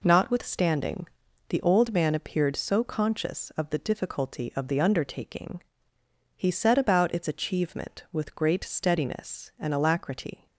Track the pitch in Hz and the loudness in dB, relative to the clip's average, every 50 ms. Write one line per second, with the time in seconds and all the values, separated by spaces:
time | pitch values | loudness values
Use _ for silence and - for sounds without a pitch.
0 | - 175 175 180 - - 247 240 - - - - 180 170 160 170 - - - - | 6 6 6 6 4 2 -2 -2 -2 -6 -2 0 0 0 2 0 -2 -4 -4 -6
1 | - - _ _ _ _ _ _ _ _ 170 156 - 175 185 214 240 233 214 180 | -10 -12 _ _ _ _ _ _ _ _ -4 0 2 4 4 4 4 4 2 2
2 | 165 156 151 151 _ - - 160 147 143 139 - - - 196 214 247 - - - | 2 2 0 0 _ -2 0 2 2 2 0 -2 -2 0 0 0 0 -2 -2 0
3 | 208 220 220 - - - - - - - - - 156 - - 151 _ - 214 - | 0 0 0 -2 -4 -6 -6 -6 -12 -8 -6 -6 -4 -2 -4 -4 _ -2 -2 -2
4 | 190 - - - 135 131 - - 123 117 - 139 131 131 139 135 156 196 214 185 | -2 -4 -2 -4 -4 -4 -4 -6 -6 -4 -4 -6 -4 0 0 2 4 4 2 2
5 | 143 - - - - _ - - - - - 180 _ _ _ _ _ _ _ _ | 0 -2 -6 -10 -10 _ -10 -10 -10 -8 -10 -12 _ _ _ _ _ _ _ _
6 | _ _ _ _ _ _ _ _ - 185 170 - - 220 247 277 262 - 190 180 | _ _ _ _ _ _ _ _ 0 0 0 2 2 4 4 4 4 4 4 4
7 | 180 - - 175 - - 143 - - - 190 180 180 - - - - - _ - | 4 2 0 -4 -4 -4 -6 -4 -6 -4 0 -2 -2 -2 -4 -10 -10 -10 _ -18
8 | - _ - 156 147 - _ - 156 156 170 190 - - - - - 180 170 160 | -18 _ -4 -4 -4 -4 _ 0 2 2 2 2 -2 -8 -10 -2 2 2 2 2
9 | 143 123 - - - - - - - - _ _ 190 151 147 143 147 160 165 170 | 0 -2 -4 -8 -10 -14 -14 -14 -14 -20 _ _ -4 -2 0 2 2 2 2 0
10 | - - 127 - - - - _ _ _ _ | -2 -8 -10 -8 -10 -12 -12 _ _ _ _